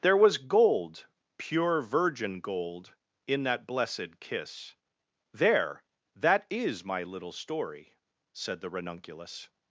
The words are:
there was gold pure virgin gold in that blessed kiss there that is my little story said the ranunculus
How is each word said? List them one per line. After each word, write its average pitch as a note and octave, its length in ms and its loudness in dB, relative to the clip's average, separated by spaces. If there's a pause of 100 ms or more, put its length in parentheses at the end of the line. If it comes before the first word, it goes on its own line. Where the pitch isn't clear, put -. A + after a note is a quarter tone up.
there F#3+ 160 6
was G3 220 8
gold C3 640 2 (320)
pure E3 440 0
virgin A#2+ 580 0
gold F2+ 560 -6 (320)
in C#3 160 0
that B2 240 -2
blessed A2+ 520 -4
kiss - 540 -8 (580)
there A2 520 0 (320)
that E3+ 340 2
is E3+ 340 -2
my F#2 200 -4
little F2+ 280 -8
story D#2+ 640 -8 (400)
said - 280 -8
the F#2 80 -8
ranunculus E2+ 800 -10 (200)